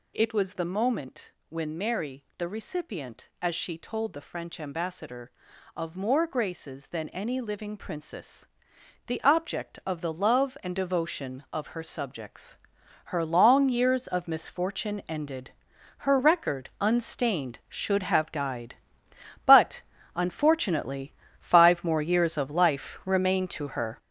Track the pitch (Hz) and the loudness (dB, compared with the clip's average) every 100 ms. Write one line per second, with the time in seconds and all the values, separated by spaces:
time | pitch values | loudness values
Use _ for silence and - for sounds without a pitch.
0 | _ - 214 220 190 - 170 196 247 214 | _ 0 0 2 0 -2 -2 0 0 0
1 | 127 - - _ _ 165 156 160 214 226 | -6 -14 -20 _ _ -6 -4 -2 -2 -2
2 | 151 135 _ - 175 214 - 359 339 180 | -4 -8 _ -6 -6 -4 -4 -6 -4 -8
3 | 131 113 - _ 175 170 - 160 - 220 | -8 -12 -20 _ -4 -2 -6 -8 -6 -4
4 | 220 143 - 175 170 - 147 147 180 - | -4 -6 -10 -10 -8 -8 -6 -4 -4 -6
5 | 151 123 120 _ - - - - 165 175 | -10 -10 -12 _ -20 -20 -16 -8 -8 -4
6 | 202 285 330 269 202 175 - 135 - 170 | 0 2 2 0 -2 -4 -10 -12 -6 -6
7 | 156 185 220 254 220 208 208 208 - 151 | -4 -6 -4 -4 -4 -6 -6 -8 -6 -8
8 | - 98 - - - _ _ - - _ | -8 -12 -12 -18 -20 _ _ -20 -20 _
9 | - 247 254 330 330 143 - - - 170 | -6 2 4 4 0 -6 -6 -10 -6 -4
10 | 165 160 208 247 269 - 180 180 180 180 | -4 0 2 2 0 -4 -6 -4 0 -2
11 | 165 - 131 131 - 160 143 165 156 - | -2 -6 -8 -8 -8 -8 -6 -10 -8 -8
12 | 135 120 104 - - - _ _ _ - | -8 -8 -14 -14 -18 -18 _ _ _ -20
13 | - 175 160 165 220 269 277 240 254 254 | -6 -4 2 6 6 6 4 2 2 2
14 | - 180 170 160 - - 185 - 214 208 | -2 -4 -2 -6 -6 -4 -4 -2 -6 -6
15 | - 156 147 131 131 _ _ _ - - | -6 -6 -4 -8 -10 _ _ _ -20 -6
16 | - 269 269 349 - 139 - _ 202 240 | 2 4 4 2 -2 -4 -8 _ 0 2
17 | 226 - 240 180 131 117 _ - - 202 | -2 -2 0 0 -4 -10 _ -8 0 0
18 | 175 175 156 151 139 123 120 - _ _ | 4 2 2 -4 -4 -4 -10 -18 _ _
19 | _ - - - - 269 - - _ _ | _ -20 -20 -4 10 10 10 -6 _ _
20 | - - 180 - 302 320 - 160 120 139 | -10 -4 -4 2 4 4 2 0 -2 -8
21 | 135 _ - _ - 175 170 175 170 156 | -10 _ -20 _ 6 8 8 6 0 0
22 | 151 175 165 - 139 156 175 139 - - | 2 2 2 0 -2 2 2 2 -10 -10
23 | - 185 185 190 185 - 143 - 113 113 | 0 2 2 0 -2 -4 -6 -4 -4 -6
24 | _ | _